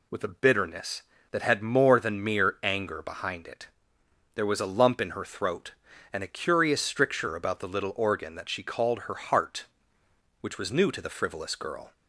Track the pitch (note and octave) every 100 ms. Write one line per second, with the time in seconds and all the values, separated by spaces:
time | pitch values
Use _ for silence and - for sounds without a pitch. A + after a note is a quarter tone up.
0 | _ - G#2+ F#2 C3+ A2 F2 E2+ - -
1 | _ _ _ G#2 - A2 A2 B2+ C3+ A#2+
2 | A#2 G#2 G#2 G#2 G2 - G#2 G2 F2+ D#2+
3 | - - G2 F2 D#2+ - - _ _ _
4 | _ _ _ - G#2 G#2 G2 F#2+ B2 A#2
5 | F#2+ F#2+ F2 - G2 F2 - _ _ -
6 | - G2 G2 - - E3+ D#3+ C#3 - -
7 | C3+ - A#2+ E2 F#2+ F2+ F#2+ G2 G2 G2+
8 | A2 G2+ D#2+ E2 E2+ - - - A#2+ A2+
9 | - G2 - B2 E2+ - - _ _ _
10 | _ _ _ _ G#2 - F#2+ C3+ F#3+ -
11 | F2 - F#2+ D#2+ D#2 - C#2+ C2+ - _